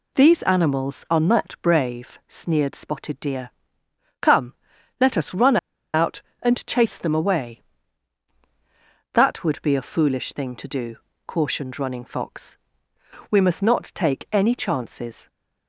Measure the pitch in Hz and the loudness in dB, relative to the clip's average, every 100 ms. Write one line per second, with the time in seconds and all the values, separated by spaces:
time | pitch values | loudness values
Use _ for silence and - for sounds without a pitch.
0 | _ - 294 339 - 185 160 135 135 - | _ 4 6 6 2 2 2 2 -4 -6
1 | - 165 160 226 - - 170 165 127 120 | -2 2 4 2 -2 -4 2 2 0 -6
2 | 120 - _ - - 156 143 - - 147 | -14 -20 _ -10 -2 0 0 -4 -8 -8
3 | - 139 143 135 123 _ _ _ _ _ | -8 -6 -6 -6 -8 _ _ _ _ _
4 | _ _ - 202 123 _ _ _ _ _ | _ _ 4 4 2 _ _ _ _ _
5 | 254 180 - 185 247 233 _ _ _ 156 | 2 2 -2 2 4 2 _ _ _ 0
6 | 165 - _ _ 240 240 - - 226 - | 0 -4 _ _ -2 0 -2 0 0 -2
7 | 165 156 180 175 120 117 _ _ _ _ | -2 0 0 -2 -4 -14 _ _ _ _
8 | _ _ _ _ _ _ _ _ _ _ | _ _ _ _ _ _ _ _ _ _
9 | _ - - - 165 143 151 139 - - | _ 2 2 2 -4 -2 0 0 -2 0
10 | 147 131 - - 131 120 135 135 120 113 | 2 0 -4 -6 -8 -8 -8 -6 -6 -10
11 | _ _ - 170 147 - 131 131 135 127 | _ _ -6 -2 -2 -2 -6 -4 -6 -6
12 | 120 131 - - - - _ _ _ _ | -8 -8 -8 -10 -16 -18 _ _ _ _
13 | _ - - 202 185 - 196 240 - - | _ -20 0 2 2 2 2 0 -2 -2
14 | 151 135 - 202 208 247 - 139 117 - | -2 -2 -2 0 2 0 -2 -4 -6 -10
15 | 120 - - _ _ _ | -10 -10 -20 _ _ _